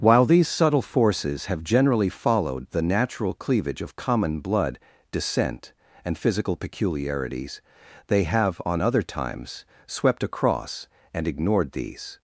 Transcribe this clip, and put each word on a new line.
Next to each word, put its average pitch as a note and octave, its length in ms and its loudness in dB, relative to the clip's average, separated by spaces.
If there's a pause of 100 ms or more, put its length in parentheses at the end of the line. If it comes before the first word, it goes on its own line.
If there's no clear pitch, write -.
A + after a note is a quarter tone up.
While A#2 240 8
these E3 220 4
subtle D3 340 2
forces G2+ 640 0
have E2 180 -4
generally A#2 460 4
followed D#2 640 -2
the E2+ 100 0
natural F#2+ 540 0
cleavage E2 480 -2
of D#2 120 -10
common F2+ 440 0
blood, D#2+ 400 -2 (320)
descent D#2 640 -4 (300)
and F2+ 140 -4
physical G2+ 380 0
peculiarities, C#2 1040 -6 (460)
they G2+ 160 2
have F#2+ 420 0
on F2 160 0
other A#2 220 2
times - 640 -8 (200)
swept - 360 0
across - 680 -2 (240)
and E2 160 -2
ignored D#2+ 440 0
these. - 460 -10 (200)